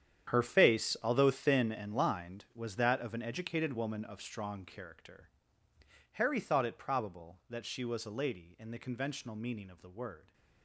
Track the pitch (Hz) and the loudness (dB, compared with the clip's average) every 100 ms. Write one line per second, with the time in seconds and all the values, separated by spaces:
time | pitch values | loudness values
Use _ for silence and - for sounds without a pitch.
0 | _ _ - 123 113 - 160 110 - - | _ _ 2 2 4 8 8 8 0 -2
1 | 110 120 139 - - 135 113 104 104 110 | 2 6 6 6 4 4 2 -2 -4 0
2 | 160 92 87 98 - 113 113 98 120 131 | 0 0 -6 -14 -16 -8 -6 2 4 4
3 | 120 117 117 127 180 165 160 113 113 107 | 0 -4 -4 -4 -4 -2 -2 -2 -2 -4
4 | 107 101 - - 104 101 92 - 87 80 | -8 -12 -10 -6 -6 -6 -10 -12 -14 -14
5 | - 90 - _ _ _ _ _ - - | -20 -20 -20 _ _ _ _ _ -20 -20
6 | _ - 247 277 - 143 120 110 - 131 | _ 0 0 0 2 2 2 -2 -2 0
7 | 107 87 82 92 _ 117 117 - 120 117 | -2 -8 -16 -18 _ -8 -6 -6 -2 -2
8 | 107 110 143 92 85 90 113 120 131 120 | -4 -2 -2 -4 -12 -16 -12 -8 -6 -4
9 | 135 139 120 107 120 113 95 87 92 92 | -4 -4 -10 -6 -6 -6 -8 -14 -16 -10
10 | 120 80 - _ _ _ | -10 -10 -20 _ _ _